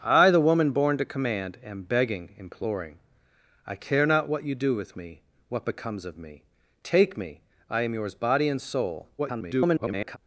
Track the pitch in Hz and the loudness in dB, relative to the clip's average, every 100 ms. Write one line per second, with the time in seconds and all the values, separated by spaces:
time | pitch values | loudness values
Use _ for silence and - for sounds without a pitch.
0 | 113 147 185 175 151 165 151 135 147 143 | 4 6 8 8 6 4 2 2 2 0
1 | 143 135 127 104 95 - 107 98 92 120 | -4 -2 -2 -2 -4 -10 -12 -12 -2 0
2 | 123 98 85 - 92 - 113 98 82 73 | 2 -2 -8 -16 -16 -6 -4 -4 -6 -14
3 | _ _ _ _ _ _ - 101 - 143 | _ _ _ _ _ _ -12 -12 -2 2
4 | 151 156 147 147 147 131 135 113 92 - | 4 2 0 -6 -4 -2 0 0 -4 -12
5 | 87 82 _ _ _ 120 - - 117 104 | -14 -16 _ _ _ -6 -4 -6 -8 -8
6 | 92 80 80 73 _ _ _ _ - 180 | -10 -12 -16 -18 _ _ _ _ 2 4
7 | 196 - 87 - _ _ _ 113 117 113 | 4 0 -10 -10 _ _ _ -2 -2 -2
8 | 104 - 117 139 147 135 - 139 101 80 | -6 -4 0 2 2 -2 -4 -2 -2 -4
9 | - - 143 120 90 131 170 160 113 98 | -12 -6 -4 -4 -2 0 2 2 -2 -4
10 | 107 - | -6 -12